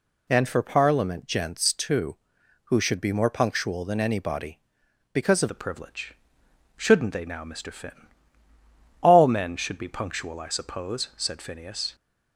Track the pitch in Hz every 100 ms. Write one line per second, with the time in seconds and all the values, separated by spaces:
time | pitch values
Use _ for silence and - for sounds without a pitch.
0 | _ _ _ 127 127 123 - 143 143 147
1 | 92 87 - 110 80 82 - - - 139
2 | 76 - _ _ _ _ _ 120 - 92
3 | 101 104 117 - 117 - 110 90 90 104
4 | 110 107 87 73 78 - _ _ _ _
5 | _ 139 160 190 123 - 101 78 - -
6 | - - _ _ _ _ _ _ - 214
7 | 113 90 85 82 82 80 85 - - -
8 | - _ _ _ _ _ _ _ _ _
9 | 170 175 147 110 90 87 - 92 90 -
10 | 98 - 87 82 80 - - 95 90 123
11 | - - - 85 - 82 85 101 - -
12 | _ _ _